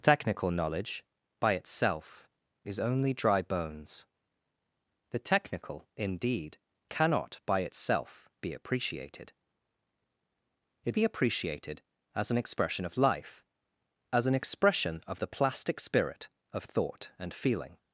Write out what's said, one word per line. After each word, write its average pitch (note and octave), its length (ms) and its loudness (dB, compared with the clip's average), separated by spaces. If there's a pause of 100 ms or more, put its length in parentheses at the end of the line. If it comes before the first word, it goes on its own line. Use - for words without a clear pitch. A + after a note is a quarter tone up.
Technical A2 500 4
knowledge, E2+ 520 -2 (360)
by A2 140 4
itself, - 720 -2 (360)
is G2+ 160 -6
only C3 340 0
dry G2+ 280 4
bones. D#2+ 640 -4 (1040)
The B2 80 -4
technical, - 640 -2 (100)
indeed, G#2 640 -2 (320)
cannot D#3 560 0
by F#2+ 160 2
itself - 680 -2 (120)
be E2+ 120 -4
appreciated. - 800 -6 (1500)
It A#2+ 140 0
be G#3+ 120 2
appreciated E2 800 -2 (320)
as G#2+ 160 -2
an A#2+ 80 2
expression - 460 -2
of - 140 -4
life A2 440 0 (680)
as A#2+ 140 4
an C3 80 4
expression B2+ 720 0
of - 140 -8
the - 80 -2
plastic - 520 -2
spirit - 500 0 (240)
of - 120 -4
thought - 540 -4
and F2+ 140 -6
feeling. F2 440 -2 (180)